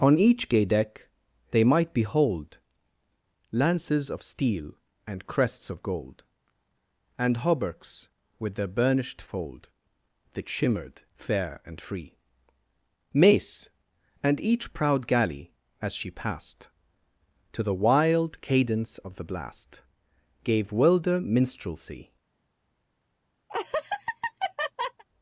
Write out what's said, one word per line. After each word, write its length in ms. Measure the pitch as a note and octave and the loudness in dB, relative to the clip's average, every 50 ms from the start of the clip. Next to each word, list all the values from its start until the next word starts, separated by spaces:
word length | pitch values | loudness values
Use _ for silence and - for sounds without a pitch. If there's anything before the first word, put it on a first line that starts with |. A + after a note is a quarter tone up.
On 160 | C#3+ C#3 D3 | 6 6 6
each 320 | D#3+ G3 A#3+ A#3+ A#3+ - - | 6 6 6 4 4 0 2
gay 160 | A#2 A2 G#2+ | 2 2 4
deck 440 | F#2 G#2+ G#2+ A2 - _ - - _ _ _ _ _ _ _ _ _ | 4 2 2 2 -2 _ -20 -20 _ _ _ _ _ _ _ _ _
they 120 | - A2+ A2+ | 2 4 6
might 300 | A#2+ C#3 E3 E3+ E3 _ | 6 6 4 2 0 _
behold 640 | - G#2+ G2+ - D3+ D3+ A#2+ F#2 D#2+ D2+ - - _ _ _ _ _ _ _ _ _ _ _ _ _ _ _ _ _ _ _ | -2 -2 0 2 2 2 2 0 -4 -8 -12 -18 _ _ _ _ _ _ _ _ _ _ _ _ _ _ _ _ _ _ _
Lances 580 | - A#2 C3+ E3 F3 E3+ - - D3 D3 C#3+ - | -2 0 0 2 0 -2 -2 0 -2 -2 0 -4
of 140 | D#2+ - - | -8 -8 -8
steel 480 | - - - C#3+ B2 G#2 E2+ D2 - - _ _ _ _ _ _ | -12 -4 -2 0 0 0 -2 -6 -10 -14 _ _ _ _ _ _
and 220 | - G2+ F#2 - | -10 -10 -10 -10
crests 420 | - - - C3 - - - - - | -4 0 0 0 0 -2 -10 -10 -10
of 140 | F2+ E2+ - | -10 -8 -6
gold, 400 | G#2 F#2 E2 C2+ C2 C2 - _ _ _ _ _ _ _ _ _ _ _ _ _ _ _ _ _ _ _ - | -6 -6 -6 -8 -12 -18 -20 _ _ _ _ _ _ _ _ _ _ _ _ _ _ _ _ _ _ _ -2
And 180 | B2 B2 A#2+ | 0 0 0
hauberks 720 | A#2+ B2 E3+ E3+ C3+ G#2+ F2+ E2 _ - - - - - _ _ _ _ _ _ _ | 0 2 0 0 2 0 -4 -4 _ -16 -16 -16 -16 -16 _ _ _ _ _ _ _
with 160 | A2+ G#2 G2 | -6 -6 -2
their 120 | G#2 G2+ | -4 -6
burnished 540 | F#2 F#2+ A#2+ B2 C3 C3+ C3+ B2+ - - - | -2 0 0 2 2 2 2 -2 -4 -10 -14
fold, 480 | - - - F#2+ E2 C#2+ B1+ B1 - _ _ _ _ _ _ _ _ _ _ _ _ _ _ | -14 -8 -6 -6 -6 -8 -10 -16 -20 _ _ _ _ _ _ _ _ _ _ _ _ _ _
That 160 | G#2+ F#2 - | -10 -8 -6
shimmered 540 | - - C#3+ C3 A2+ F2 C#2+ C2 - - _ _ _ | -4 0 0 0 0 0 -4 -10 -16 -20 _ _ _
fair 460 | _ - - A2 G2 F#2 D#2+ C2 - _ | _ -4 -2 -2 -2 -2 -4 -8 -12 _
and 120 | E2+ E2+ D#2+ | -14 -14 -14
free; 360 | - - G#2 F#2 D#2 C#2+ _ _ _ _ _ _ _ _ _ _ _ _ _ _ _ _ _ _ _ _ - | -10 -8 -8 -8 -8 -12 _ _ _ _ _ _ _ _ _ _ _ _ _ _ _ _ _ _ _ _ 4
mace 560 | C#3 E3 G3+ G3+ G3+ - - - - - - _ _ _ _ _ _ _ _ _ _ - | 6 8 8 8 6 2 -4 -8 -8 -10 -14 _ _ _ _ _ _ _ _ _ _ 0
And 160 | C#3+ C#3+ C#3 | 0 0 2
each 340 | - G#3+ A#3 A#3 - - _ | 2 0 0 0 -2 -12 _
proud 320 | - D3+ D3 C#3+ C3 B2 | -2 0 0 0 0 0
galley, 480 | - B2+ B2 A2+ F2+ D2 C#2 - - _ _ _ _ _ _ - | 0 2 2 2 0 -2 -8 -12 -18 _ _ _ _ _ _ -6
as 100 | G2+ - | -6 -6
she 160 | - - F#2 | -6 -8 -10
passed, 600 | - - - A2+ F#2 D#2 - - - _ - - _ _ _ _ _ _ _ _ _ _ _ _ _ _ _ _ | -10 -8 -6 -6 -6 -6 -10 -14 -16 _ -20 -20 _ _ _ _ _ _ _ _ _ _ _ _ _ _ _ _
To 100 | - - | -8 -4
the 140 | G#2+ G#2 G2 | -2 -2 0
wild 680 | F#2 G2+ A2+ B2+ D3 D#3+ D#3+ E3 E3 E3 D#3+ - - | 2 4 4 6 6 4 4 2 2 0 -2 -6 -14
cadence 560 | - - C3+ C3 B2+ A#2 A2 A2 A2+ - - - | -4 2 2 2 4 2 0 -2 -2 -6 -10 -14
of 180 | - F#2+ F#2 | -14 -14 -12
the 60 | - F2+ | -12 -8
blast 600 | - F#2+ F2 C#2 A#1 - - - _ - - _ _ _ _ _ _ _ _ _ _ _ _ _ | -8 -8 -8 -8 -10 -10 -12 -14 _ -18 -20 _ _ _ _ _ _ _ _ _ _ _ _ _
Gave 280 | - A2+ A2 G#2 G#2 | 0 0 0 0 -2
wilder 500 | G#2 G#2+ C3+ E3 F3+ F3+ D#3+ F3+ F3+ F3+ | 0 4 4 6 4 4 2 0 -2 -2
minstrelsy. 880 | F3+ G2 A2 B2+ C3 B2+ - - - F#2 D#2+ - - - C#2+ - - _ _ _ _ _ _ _ _ _ _ _ _ _ _ _ _ _ _ _ _ _ _ _ _ _ _ _ _ _ - - F#4+ - - D#5 - - G5+ G5+ _ - A#5 _ - A5+ _ _ F#5+ F#5+ - - D#5 - _ - B4+ C5 _ _ - _ _ _ | 0 0 2 2 2 2 -2 -8 -8 -8 -8 -8 -10 -12 -12 -14 -16 _ _ _ _ _ _ _ _ _ _ _ _ _ _ _ _ _ _ _ _ _ _ _ _ _ _ _ _ _ -8 -8 -6 -2 -4 -4 -4 -4 -10 -8 _ -10 -8 _ -8 -8 _ _ -6 -6 -4 -6 -6 -6 _ -6 -6 -6 _ _ -20 _ _ _